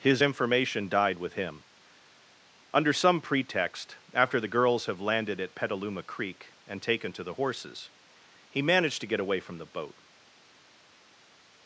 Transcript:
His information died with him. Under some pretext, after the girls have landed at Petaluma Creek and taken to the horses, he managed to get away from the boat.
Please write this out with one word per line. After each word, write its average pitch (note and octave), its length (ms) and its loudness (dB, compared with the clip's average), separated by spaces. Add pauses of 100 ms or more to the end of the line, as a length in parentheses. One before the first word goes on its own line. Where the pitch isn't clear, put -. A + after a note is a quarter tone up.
His C3+ 220 4
information B2 640 2
died G2 320 2
with F2 140 -6
him. D#2+ 320 -6 (1080)
Under D3 200 4
some F3+ 260 4
pretext, - 760 -4 (160)
after B2+ 260 4
the G#2+ 80 -2
girls A#2+ 380 2
have F#2+ 160 -4
landed G#2 400 0
at F#2 140 -6
Petaluma G2+ 480 -4
Creek - 500 -10 (120)
and G2 160 -10
taken A2+ 300 -2
to - 140 -10
the F2 80 -6
horses, A#2+ 580 -6 (580)
he C#3 140 -2
managed E3 380 2
to A2 80 -8
get G#2+ 100 0
away F#2+ 220 0
from E2+ 180 -12
the D#2+ 80 -12
boat. D#2 320 -10 (1700)